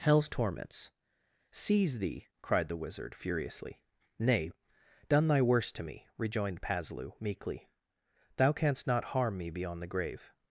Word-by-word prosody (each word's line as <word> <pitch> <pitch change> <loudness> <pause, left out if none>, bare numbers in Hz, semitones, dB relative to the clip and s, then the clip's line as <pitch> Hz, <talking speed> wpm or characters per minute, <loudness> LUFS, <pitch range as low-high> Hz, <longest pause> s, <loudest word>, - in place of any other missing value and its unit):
"Hell's 150 0 +6
torments 110 - -3 0.6
seize 195 - +3
thee!" 95 - -4 0.2
cried - - +2
the 85 - -3
wizard, 80 - -7
furiously. - - -5 0.3
"Nay, 115 -8 +3 0.6
done 150 +2 +6
thy 145 -4 +6
worst 120 -2 +4
to - - -4
me," - - -11
rejoined 105 -5 -2
Paslew, 90 -5 -4
meekly, 105 -3 -6 0.7
"thou 130 +2 +7
canst 150 -3 +1
not 120 -2 +1
harm 120 -7 +1
me 85 -2 -6
beyond 85 0 -5
the 85 +1 -9
grave. 90 -1 -4
115 Hz, 145 wpm, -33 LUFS, 90-140 Hz, 0.7 s, thou